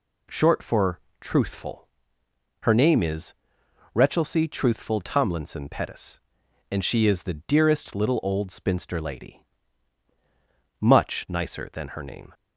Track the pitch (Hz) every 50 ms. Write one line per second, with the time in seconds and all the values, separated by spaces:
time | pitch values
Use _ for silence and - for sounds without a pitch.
0 | _ _ _ _ _ _ - - 156 160 - - - - 120 107 98 92 87 _
1 | _ _ _ _ - - - 147 113 - - - - 73 - - _ _ _ _
2 | _ _ _ _ _ _ _ _ _ _ _ _ - 123 110 113 135 170 160 120
3 | 87 80 78 80 - - - _ _ _ _ _ _ _ _ _ _ _ _ 110
4 | 131 - - 175 156 - - 165 160 156 - - - 123 113 - - - 110 107
5 | - - - 143 135 101 85 82 76 - - 78 71 71 - - 92 - - -
6 | - - - _ _ _ _ _ _ _ _ _ _ _ 104 98 95 - - 113
7 | 110 107 101 90 - 95 82 76 - - 143 156 156 156 151 - - - - 98
8 | 104 117 127 113 - 98 98 98 104 92 - - _ 107 92 87 - - 90 82
9 | 78 76 67 62 - - - _ _ _ _ _ _ _ _ _ _ _ _ _
10 | _ _ _ _ _ _ _ _ _ _ _ _ _ _ _ _ 107 113 135 113
11 | - - - - - - 87 87 85 76 - - 65 - - 82 78 67 - -
12 | 71 67 50 50 50 50 - _ _ _ _